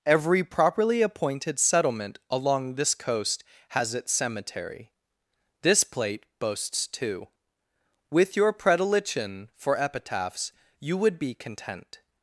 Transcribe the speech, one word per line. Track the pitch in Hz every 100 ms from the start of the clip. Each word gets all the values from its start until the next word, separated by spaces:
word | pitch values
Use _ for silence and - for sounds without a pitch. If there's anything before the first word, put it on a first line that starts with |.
Every | - 156 156 185
properly | 180 - 165 175 220 233
appointed | 214 - 147 139 - 143
settlement | - 170 156 113 101 - _
along | 131 135 135 131
this | 131 147
coast | - - 113 104 - - - _
has | 131 113
its | 120 -
cemetery. | - 123 107 - 98 85 - 113 _ _ _ _ _ _ _
This | 160 202
plate | - 131 107 107 _ _
boasts | 110 101 - - -
two. | - 117 90 - _ _ _ _ _ _ _ _
With | 156 180
your | - 214
predilection | 208 196 170 190 202 202 - 104 95 104
for | _ - 135
epitaphs | 143 131 - 101 90 - - _ _ _
you | 143 185
would | 220 165
be | 139
content. | 117 123 107 - 90 - - _ _